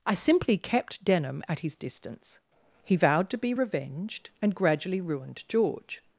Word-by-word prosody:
I 215 - +2
simply 300 - +4
kept 235 +1 -2
Denham 160 -9 +1
at 160 -4 -3
his 155 -3 -5
distance. - - -10 0.4
He 200 -5 +3
vowed 175 +2 +4
to 250 - -3
be 245 +1 -1
revenged, 205 - -4
and 210 -1 +2
gradually 185 +1 +1
ruined 145 -6 -7
George. 225 0 -1
185 Hz, 155 wpm, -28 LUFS, 155-225 Hz, 0.4 s, simply